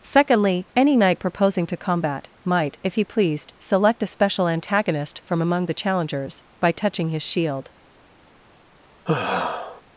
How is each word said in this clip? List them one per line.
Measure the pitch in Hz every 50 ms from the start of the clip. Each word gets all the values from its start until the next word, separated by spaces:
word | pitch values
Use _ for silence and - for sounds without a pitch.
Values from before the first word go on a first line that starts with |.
| -
Secondly, | - - 269 285 - 247 214 202 196 180 180 185 _ _
any | 247 269 294 285
knight | 240 202 185 175 -
proposing | - 180 - - 202 196 190 185 170
to | - 180
combat, | - - - 175 170 160 147 139 135 - - _ _ _
might, | 185 180 180 156 143 - _ -
if | 190 -
he | 226 202
pleased, | - - 220 202 165 151 147 - - _ _
select | - - 202 190 202 214 233 _
a | 214
special | - - _ 202 196 - - 180
antagonist | 170 165 165 - - 208 202 208 - 160 147 147 - - - _
from | - 175 165
among | 165 170 175 180 180
the | 165 160
challengers, | - - 202 190 185 165 151 - 139 135 - - - _ _ _ _
by | - 170
touching | 170 - - 202 - - 165 160
his | 160 156 -
shield. | - - 185 165 156 139 135 135 - _ _ _ _ _ _ _ _ _ _ _ _ _ _ _ _ _ _ _ _ _ _ _ _ _ _ _ - 156 135 - - - - - - - - - - - - _ _ _